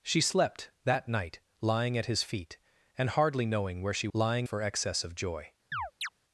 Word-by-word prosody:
She -, -, +3 dB
slept -, -, +3 dB
that 130 Hz, 0 st, +2 dB
night 110 Hz, -8 st, -2 dB, 0.2 s
lying 115 Hz, +2 st, +2 dB
at 115 Hz, -, -1 dB
his 115 Hz, -5 st, +3 dB
feet 95 Hz, -8 st, -7 dB, 0.4 s
and 130 Hz, -2 st, +1 dB
hardly 150 Hz, -3 st, +3 dB
knowing 100 Hz, -5 st, -1 dB
where 100 Hz, +1 st, 0 dB
she 110 Hz, -, 0 dB
lying 115 Hz, +2 st, +2 dB
for 105 Hz, -3 st, -3 dB
excess 105 Hz, -, +1 dB
of 85 Hz, 0 st, -10 dB
joy. 90 Hz, -2 st, -5 dB
110 Hz, 170 wpm, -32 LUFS, 100-120 Hz, 0.4 s, She